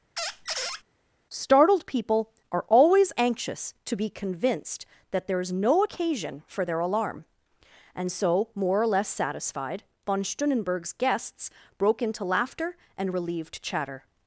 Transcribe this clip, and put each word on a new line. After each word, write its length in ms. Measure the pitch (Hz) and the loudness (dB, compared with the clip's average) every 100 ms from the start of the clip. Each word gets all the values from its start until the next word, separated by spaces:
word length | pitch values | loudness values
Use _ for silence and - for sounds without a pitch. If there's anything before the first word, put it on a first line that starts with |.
| _ 679 679 - 932 - 539 - _ _ _ _ _ | _ -10 -8 -10 -10 -6 -6 -8 _ _ _ _ _
Startled 560 | - - 269 330 381 | -14 6 8 8 6
people 460 | - 254 214 220 214 _ _ | 2 -4 2 0 0 _ _
are 140 | 175 - | -6 4
always 440 | 233 320 381 381 | 8 8 6 4
anxious 600 | - 240 233 - - - _ | 2 0 0 -6 -8 -12 _
to 100 | - | -8
be 140 | 190 214 | -4 -4
convinced 760 | - 196 170 247 170 - - - _ _ | -4 -8 -2 -2 -2 -6 -14 -16 _ _
that 160 | 185 - | -6 -2
there 120 | 185 | -4
is 140 | 180 | -2
no 300 | 185 208 339 | -2 2 2
occasion 640 | 415 - 339 262 151 147 _ | 2 -2 -4 -2 -6 -10 _
for 180 | - | -6
their 140 | 175 165 | -4 -2
alarm; 460 | 175 208 190 95 156 _ _ _ _ - - | -2 -2 -2 -8 -16 _ _ _ _ -20 -16
and 200 | - 180 | -6 -6
so, 340 | - 185 175 226 | -2 2 2 0
more 260 | 202 185 196 | -2 0 2
or 60 | 226 | 2
less 220 | 196 208 | 0 -2
satisfied, 720 | - 147 147 - 147 135 190 _ _ | -4 -4 -4 -8 -6 -6 -8 _ _
Von 180 | - 196 | -4 -2
Stunnenberg's 680 | 196 - 294 254 185 180 165 | -2 -2 0 0 -2 -4 -6
guests 560 | - 254 196 - _ - - - _ | -4 -2 -2 -6 _ -18 -18 -20 _
broke 240 | 202 220 | 0 2
into 220 | 226 - | -2 -4
laughter 540 | 180 185 254 - 339 - _ - | -2 0 -2 -4 -8 -8 _ -6
and 160 | 190 | -2
relieved 540 | 180 175 170 160 - | -2 -2 -4 -6 -10
chatter. 400 | - 175 139 135 _ _ | -6 -4 -4 -10 _ _